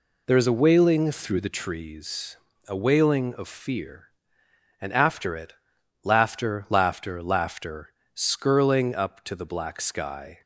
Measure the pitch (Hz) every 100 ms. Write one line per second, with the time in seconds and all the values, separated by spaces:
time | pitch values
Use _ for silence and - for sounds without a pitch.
0 | _ _ - 131 123 117 156 170 170 160
1 | 156 - - 95 98 - - 82 80 78
2 | 73 - - - _ _ - 98 120 147
3 | 151 143 123 117 95 - - 120 69 -
4 | _ _ _ _ _ _ _ _ 98 123
5 | 151 - 92 82 82 _ _ _ _ _
6 | 98 113 113 - 117 104 98 101 90 -
7 | 101 87 87 95 82 - 85 78 - _
8 | _ - - - 139 139 139 135 123 107
9 | 95 _ - 92 101 87 80 - - -
10 | 76 71 69 82